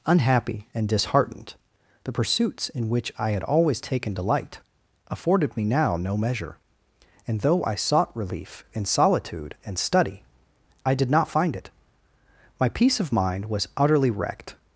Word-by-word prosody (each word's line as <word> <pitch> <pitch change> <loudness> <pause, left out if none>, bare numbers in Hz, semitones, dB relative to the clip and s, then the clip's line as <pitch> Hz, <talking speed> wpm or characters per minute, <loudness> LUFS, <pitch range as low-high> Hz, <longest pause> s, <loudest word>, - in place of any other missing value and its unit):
Unhappy 120 -9 +2
and 110 -2 -2
disheartened, 105 -2 +1 0.5
the - - -4
pursuits 225 - 0
in 120 -6 -4
which 120 0 -1
I 110 - 0
had 100 -3 -2
always 155 -4 +3
taken 120 -7 -4
delight 90 0 -2 0.5
afforded 165 - 0
me 110 - -1
now 125 - +2
no 95 +4 -3
measure, 115 +2 -3 0.7
and 110 -2 -3
though 165 - +3
I 110 - -1
sought 100 - +1
relief - - -8
in 110 - -4
solitude 80 -5 +1
and 95 -3 -8
study, - - +1 0.6
I 130 - +4
did 135 -1 0
not 155 +2 +4
find 155 -1 0
it. - - -11 0.9
My 130 - +4
peace 245 - +3
of 165 -10 -3
mind 95 -2 0
was 105 -2 -2
utterly 140 -2 +4
wrecked. 110 - -6
120 Hz, 155 wpm, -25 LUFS, 105-150 Hz, 0.9 s, I